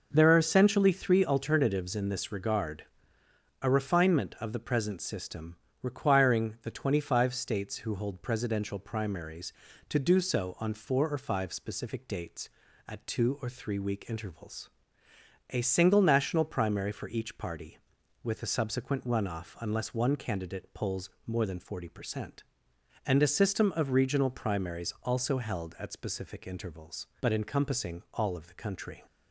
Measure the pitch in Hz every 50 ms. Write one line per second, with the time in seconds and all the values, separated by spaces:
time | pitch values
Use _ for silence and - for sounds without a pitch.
0 | _ _ - 151 156 160 165 165 160 - - 190 196 202 - 208 196 196 180 -
1 | - - 180 190 185 - 139 135 - - 151 156 139 110 98 95 90 90 98 107
2 | 98 98 101 92 - - 104 95 87 110 107 104 87 78 78 80 - _ _ _
3 | _ _ _ _ _ _ _ _ _ _ _ _ - 131 131 139 135 - 180 175
4 | 180 190 180 139 98 85 - - 113 107 110 117 - - 127 117 104 104 101 -
5 | - - 113 92 - - - 85 80 85 85 _ _ _ _ _ - 123 127 -
6 | - 147 139 135 135 127 120 110 113 110 110 - _ 117 - - - 139 143 147
7 | 147 - 135 120 123 127 123 - - - 117 98 101 - - - - 113 104 92
8 | 104 101 92 90 - - 117 107 120 110 110 107 104 - 107 95 - - - 110
9 | 107 104 98 90 80 78 78 82 87 - _ - - - - - - _ - 147
10 | 131 165 180 185 180 - - 110 92 92 - - 113 110 107 - - - 131 131
11 | 151 156 - 135 - - 107 95 95 90 - - _ - 104 - - 113 - 120
12 | - - 104 87 85 - _ - - - _ _ _ _ _ _ _ - 110 107
13 | _ - - - 117 123 139 - - 120 - - - 110 101 101 98 98 98 98
14 | - - 113 110 - 95 80 - 82 - - - - - _ _ _ _ _ _
15 | _ _ - - - _ _ _ _ - - 123 120 - - - 170 180 196 208
16 | 196 165 139 139 139 - - 160 151 - - 139 113 107 104 101 98 101 104 -
17 | - - 113 113 110 - - - - 92 85 76 78 78 - - _ _ _ _
18 | _ _ _ _ - 120 110 - - - - - 113 107 - 120 - - 143 131
19 | - 123 120 113 101 92 82 82 85 - - - 113 107 107 110 107 - - 113
20 | 117 131 143 135 - - 107 95 92 87 98 92 - _ _ - 110 98 95 95
21 | 92 - _ _ _ - 113 117 113 95 92 87 - - 104 90 87 85 _ -
22 | - - - 139 107 - _ - - _ _ _ _ _ _ _ _ _ _ _
23 | _ - 135 139 147 139 - - 196 196 - - 214 196 - 165 151 139 127 131
24 | 135 131 139 139 135 131 127 - - 113 101 101 95 87 85 85 87 - - -
25 | - 123 123 127 - - 135 131 113 107 101 85 82 82 80 - 101 - - _
26 | - 104 - - 95 - - - - 95 92 90 - 90 78 82 80 80 - -
27 | - _ _ _ - 120 107 107 107 - - 143 143 - 117 - - 90 82 87
28 | - _ - - 110 101 90 85 80 - - - - 104 98 - - - - -
29 | - _ _ _ _ _